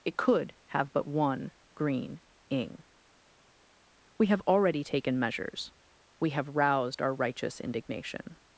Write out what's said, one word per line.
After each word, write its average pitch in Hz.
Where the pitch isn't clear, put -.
It 170
could 190
have 143
but -
one 143
green 139
ing. -
We 226
have 196
already 180
taken 135
measures. -
We 165
have 143
roused 139
our 135
righteous -
indignation. -